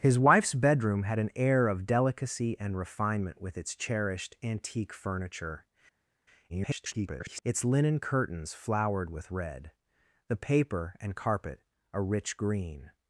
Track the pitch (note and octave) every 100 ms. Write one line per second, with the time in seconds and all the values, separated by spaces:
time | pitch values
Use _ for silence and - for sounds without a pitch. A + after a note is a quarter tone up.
0 | C#3 B2 C3+ F#3 - C3 C#3 D3+ A2 G2+
1 | G2+ A2 G#2+ - C3 C3 A#2 F#2 F#2+ A#2+
2 | C3 B2 C3 - A#2 - G2+ F#2+ F2+ -
3 | G#2+ G#2+ F#2 - F#2+ F2+ E2 - - A2
4 | G#2 F#2 - - A#2 A2 - A#2 G2+ -
5 | G2 F#2 F2+ - E2 D#2 _ _ _ _
6 | _ _ _ _ _ F2+ G2+ - - -
7 | G2 C#2+ - - - A#2 B2 C#3 D3+ D3+
8 | - C3+ B2 E2+ D2+ - - G#2+ G#2+ G2
9 | E2+ D#2+ - F#2 E2+ C2+ D#2+ _ _ _
10 | _ _ _ A#2 - D3 C#3+ F2+ E2+ -
11 | G#2 F#2 A#2 G#2 E2 C2 _ _ _ G2
12 | F#2+ G#2 - - G#2 G#2 F2 C#2+ B1+ _